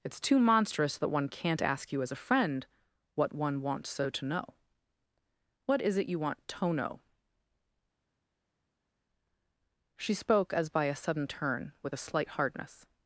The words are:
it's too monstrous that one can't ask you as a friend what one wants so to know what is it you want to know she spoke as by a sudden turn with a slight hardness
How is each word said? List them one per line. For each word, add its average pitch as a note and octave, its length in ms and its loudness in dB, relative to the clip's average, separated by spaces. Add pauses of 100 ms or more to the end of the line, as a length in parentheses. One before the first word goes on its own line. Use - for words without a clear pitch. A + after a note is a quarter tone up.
it's - 160 -8
too C#4 200 4
monstrous A3 580 4
that D#3 120 0
one C#3+ 200 0
can't E3 320 -2
ask - 300 -2
you C#3 100 -2
as B2+ 100 -4
a - 140 -10
friend E3 400 2 (500)
what D3+ 180 2
one D3 280 -2
wants C#3 280 -4
so C#3 200 -2
to - 160 -6
know D3+ 300 -4 (1120)
what C4+ 140 2
is G3+ 140 2
it G3 140 0
you F3+ 80 -2
want D3+ 300 -4
to F3 260 -2
know - 280 -4 (3000)
she - 180 -2
spoke G#3 380 2
as D#3+ 160 0
by D3+ 160 0
a C#3+ 100 0
sudden D3 320 -2
turn C#3 460 -4 (100)
with - 120 -6
a C#3 100 -8
slight - 260 -2
hardness - 580 -4 (180)